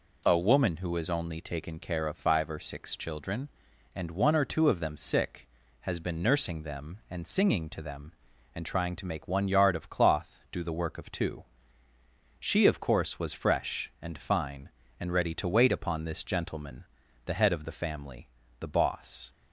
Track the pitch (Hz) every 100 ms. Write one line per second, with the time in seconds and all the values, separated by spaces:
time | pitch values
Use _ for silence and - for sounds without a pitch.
0 | _ _ 98 87 92 139 113 78 87 85
1 | 82 85 82 80 - 87 82 80 - 82
2 | 78 76 85 80 78 78 - 76 - -
3 | - 78 82 107 143 _ _ _ _ -
4 | 87 82 127 160 139 - 156 90 80 76
5 | - 131 73 - - _ _ _ - 87
6 | 85 82 98 143 - 80 78 69 76 98
7 | _ 87 82 - 208 101 80 - 73 71
8 | 73 _ _ _ _ 82 85 95 90 87
9 | 92 80 - 95 98 95 98 85 - -
10 | 110 76 - - _ 92 82 82 82 -
11 | - - 95 55 - _ _ _ _ _
12 | _ _ _ _ - 208 202 - - 104
13 | 85 - 82 - 107 71 - - - _
14 | 82 80 - 98 71 69 71 _ _ _
15 | 90 87 85 80 90 101 127 95 - 80
16 | 80 80 - 92 82 78 73 64 - _
17 | _ _ - 85 104 85 78 - 82 76
18 | 69 62 - _ _ _ 78 85 76 -
19 | - - - _ _